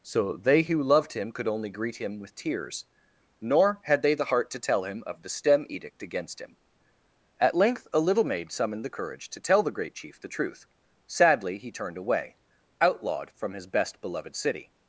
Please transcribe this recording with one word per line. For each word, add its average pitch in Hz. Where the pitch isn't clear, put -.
So 98
they 139
who 160
loved 147
him 107
could 113
only 107
greet 110
him 104
with 101
tears, 95
nor 180
had 143
they 147
the 143
heart 123
to 127
tell 110
him 98
of -
the -
stem 143
edict 87
against 90
him. -
At 123
length 226
a 156
little 190
maid 87
summoned 110
the 131
courage 76
to -
tell 196
the 151
great 90
chief -
the -
truth. -
Sadly 113
he 113
turned 90
away, 92
outlawed 90
from 101
his 95
best 98
beloved 85
city. 85